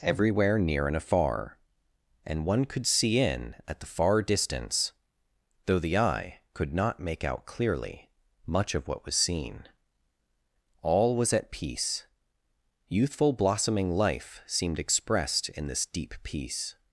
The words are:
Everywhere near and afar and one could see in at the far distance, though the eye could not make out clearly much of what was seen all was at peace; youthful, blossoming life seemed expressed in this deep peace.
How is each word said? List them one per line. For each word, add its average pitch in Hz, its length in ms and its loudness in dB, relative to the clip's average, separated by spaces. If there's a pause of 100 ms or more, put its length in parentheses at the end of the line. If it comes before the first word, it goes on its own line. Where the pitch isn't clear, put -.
Everywhere 101 560 4
near 76 300 2
and 73 80 2
afar 67 640 0 (680)
and 78 200 -2
one 110 200 2
could 127 200 -6
see - 340 2
in 62 360 0 (120)
at - 120 -8
the - 60 -10
far 101 360 2
distance, 69 720 -2 (760)
though 95 140 2
the 85 180 0
eye 104 420 -2 (140)
could 71 200 -4
not 98 260 0
make 82 240 -6
out 67 220 -4
clearly 78 640 -4 (360)
much 92 300 0
of 76 120 -2
what - 180 -6
was - 100 -6
seen 71 520 -2 (1120)
all 104 360 2
was 120 160 2
at - 180 -2
peace; - 540 -6 (800)
youthful, 139 460 2
blossoming 98 580 2
life 85 540 0
seemed 82 340 -2
expressed - 720 -2
in 76 180 -6
this 64 180 -4
deep - 380 -8
peace. - 520 -8 (180)